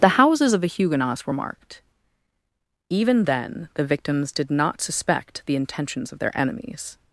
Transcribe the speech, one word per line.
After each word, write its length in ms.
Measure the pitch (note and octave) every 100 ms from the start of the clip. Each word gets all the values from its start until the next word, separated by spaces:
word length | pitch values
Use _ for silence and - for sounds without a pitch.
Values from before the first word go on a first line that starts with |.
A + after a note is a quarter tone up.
The 160 | F#3+ G#3+
houses 360 | C#4+ D#4+ C#4
of 80 | G3+
the 60 | E3+
Huguenots 600 | - F#3 C#3+ B2+ A#2+ -
were 60 |
marked. 500 | C3+ - - _ - _ _ _ _ _ _ _ _ _ _ _
Even 360 | F#3 A3+ B3
then 440 | F#3 B2+ A#2 - E3+
the 80 | -
victims 480 | C#3+ D3 - C#3+ C#3+
did 180 | - C#3
not 320 | D3 D3+ -
suspect 640 | - - - C#3+ - -
the 120 | - C#3
intentions 560 | C3+ - C#3+ - -
of 60 | -
their 160 | - -
enemies. 600 | C3+ - - - - - _